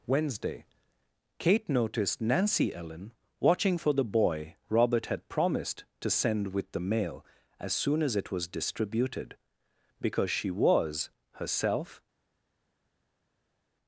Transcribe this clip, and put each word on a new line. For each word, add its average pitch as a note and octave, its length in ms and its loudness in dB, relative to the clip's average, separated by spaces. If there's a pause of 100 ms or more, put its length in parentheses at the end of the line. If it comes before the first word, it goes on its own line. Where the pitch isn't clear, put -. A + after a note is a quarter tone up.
Wednesday A#2 580 -2 (720)
Kate G#3 320 2
noticed A2+ 520 0
Nancy B2+ 520 2
Ellen E2+ 400 -10 (260)
watching F3 380 4
for D#3 180 2
the C3 120 2
boy F2+ 500 2 (140)
Robert A#2 380 4
had F#2+ 200 -4
promised D#3 560 -2 (160)
to A2 100 -2
send G#2 440 -2
with G2 180 -4
the - 80 -4
mail F2+ 460 -2 (340)
as F#2+ 140 -4
soon D3+ 280 0
as C3 140 0
it G2+ 160 -2
was F2+ 160 -2
distributed, G#2 880 -4 (640)
because G#2 320 0
she - 200 -2
was, F#2+ 580 2 (240)
herself. G#2+ 680 -4 (1900)